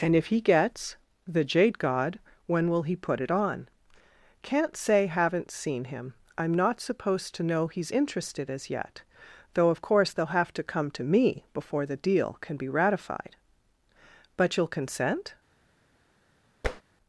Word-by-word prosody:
"And 165 0 +5
if 160 -1 +4
he 225 +1 +2
gets 205 +2 +3 0.3
'The 170 -3 +2
Jade 175 - +4
God' 130 +9 0 0.3
when 170 0 +2
will 170 0 +2
he 175 +3 -2
put 175 - -3
it 130 - -3
on?" 195 +4 0 0.7
"Can't 310 +3 0
say 205 -2 +4
haven't 175 -1 0
seen 130 -5 -5
him. 130 -2 -11 0.2
I'm 165 0 +1
not 220 +7 +2
supposed 195 -7 -3
to 175 - -4
know 165 -1 +1
he's 165 0 -6
interested 185 - -2
as 135 +1 -8
yet; - - -7 0.5
though 170 -1 +6
of 160 - -2
course 205 -4 +4
they'll 165 -2 -1
have 175 0 +1
to 160 - -4
come 155 -3 -3
to 120 - -8
me 210 - +3
before 145 0 -3
the 140 -1 -5
deal 190 +4 +1
can 155 - -9
be 130 -2 -6
ratified." 180 +7 0 1.0
"But 180 -1 +3
you'll 170 -3 +2
consent?" 230 - -3
170 Hz, 160 wpm, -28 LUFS, 150-195 Hz, 1.0 s, though